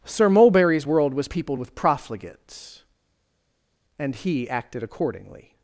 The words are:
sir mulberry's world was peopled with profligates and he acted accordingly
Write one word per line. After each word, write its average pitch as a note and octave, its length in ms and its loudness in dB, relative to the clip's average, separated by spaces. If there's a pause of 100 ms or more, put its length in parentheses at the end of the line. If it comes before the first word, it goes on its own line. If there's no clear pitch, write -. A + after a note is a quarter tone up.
sir - 260 0
mulberry's F3+ 580 6
world D3 280 2
was C#3 140 -4
peopled C#3+ 340 -6
with B2+ 180 -12
profligates - 1080 -6 (1160)
and C#3 160 -4
he C#3 340 -4
acted B2 340 -8
accordingly G2 680 -8 (120)